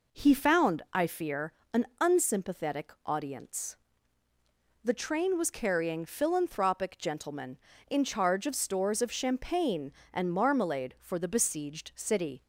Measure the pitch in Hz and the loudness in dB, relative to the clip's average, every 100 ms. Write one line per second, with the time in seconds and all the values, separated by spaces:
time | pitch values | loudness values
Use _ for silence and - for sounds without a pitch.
0 | _ - 285 269 285 349 269 156 - 190 | _ 4 4 6 6 6 4 2 -4 -2
1 | 170 - 156 139 156 _ _ 233 233 _ | -2 -2 -4 -4 -6 _ _ 0 0 _
2 | 339 359 - 202 185 180 156 143 - - | 4 4 4 0 -2 -4 -4 -4 -8 -12
3 | - 151 143 127 - - - - _ _ | -4 -2 -2 -10 -10 -8 -8 -12 _ _
4 | _ _ _ _ _ _ _ _ 226 240 | _ _ _ _ _ _ _ _ -2 -2
5 | - 311 370 359 339 - 220 175 165 160 | -2 -2 0 0 -2 -2 0 0 0 -4
6 | 165 - 302 359 359 - 190 185 185 - | -8 -2 0 2 0 0 0 0 -6 -4
7 | 170 151 151 143 131 131 _ - _ 285 | -6 -4 -8 -10 -10 -14 _ -20 _ 0
8 | 269 220 185 190 285 269 - 190 190 196 | 0 2 2 2 0 -4 -2 0 0 0
9 | 233 - 254 254 - 349 311 170 139 - | -2 -2 -2 -2 0 0 0 -2 -6 -14
10 | - - 180 175 247 277 180 139 127 - | -8 -4 -2 2 2 2 0 -2 -6 -10
11 | - 175 180 233 - 156 147 160 - - | -8 -4 -2 0 0 -2 -8 -10 -16 -12
12 | - 214 165 127 | -2 -2 -2 -6